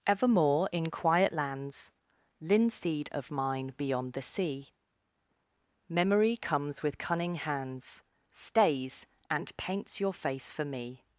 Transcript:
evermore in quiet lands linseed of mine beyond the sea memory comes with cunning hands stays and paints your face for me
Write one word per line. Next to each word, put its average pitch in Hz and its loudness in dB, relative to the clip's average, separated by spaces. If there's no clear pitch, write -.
evermore 190 4
in 165 -2
quiet 170 2
lands 139 -4
linseed 170 2
of - -4
mine 135 -2
beyond 127 -2
the 135 -4
sea 139 -4
memory 202 4
comes 147 -2
with 151 -2
cunning 175 -2
hands 135 -6
stays 139 0
and 151 -4
paints - -6
your 196 0
face 135 -4
for 151 -4
me 127 -8